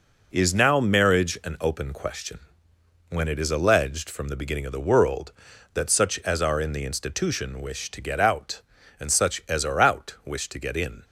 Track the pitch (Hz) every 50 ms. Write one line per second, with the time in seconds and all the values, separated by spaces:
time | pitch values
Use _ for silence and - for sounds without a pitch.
0 | _ _ _ _ _ _ - 85 92 87 90 107 120 139 147 139 123 101 101 101
1 | 101 101 92 92 92 85 - - - 85 78 - - 80 80 - 73 69 67 -
2 | - - - - - - - - - _ _ _ _ _ _ _ _ _ _ _
3 | _ _ 85 82 80 78 76 71 80 80 78 76 82 104 110 87 71 67 71 80
4 | - - - - 71 69 69 65 71 69 73 73 69 67 65 67 69 87 120 196
5 | 92 65 67 - - - _ _ - - - - - _ _ 82 78 - - -
6 | 104 101 - - - 95 85 80 85 78 76 76 78 78 73 71 69 65 65 -
7 | - 78 73 - - 180 - - 69 65 65 65 69 67 65 - - - - -
8 | 71 69 69 80 98 113 92 71 - - - - _ _ _ _ - - _ _
9 | 69 71 - - 104 90 - - _ - 82 76 73 76 67 82 120 135 - -
10 | - - - - _ 71 73 69 - - - 69 - 65 - 82 85 69 60 -
11 | - _